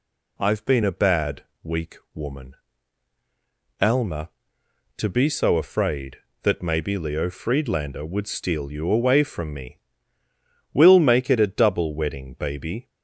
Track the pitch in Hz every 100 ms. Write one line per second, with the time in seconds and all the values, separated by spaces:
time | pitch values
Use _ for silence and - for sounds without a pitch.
0 | _ _ _ _ 101 107 - 127 104 90
1 | 98 85 73 73 _ _ 80 82 82 -
2 | _ 82 73 69 65 - _ _ _ _
3 | _ _ _ _ _ _ _ _ 107 127
4 | 107 76 80 _ _ _ _ _ _ -
5 | 104 120 143 - 110 85 76 - 95 73
6 | 67 - _ _ 104 - 85 80 82 101
7 | 78 76 90 - - 139 139 82 73 71
8 | 80 98 104 - - 78 71 73 82 110
9 | 123 139 147 - 80 71 62 - _ _
10 | _ _ _ _ _ _ _ - 170 185
11 | 143 123 123 120 104 - 110 90 80 76
12 | 76 69 65 64 73 71 80 107 _ _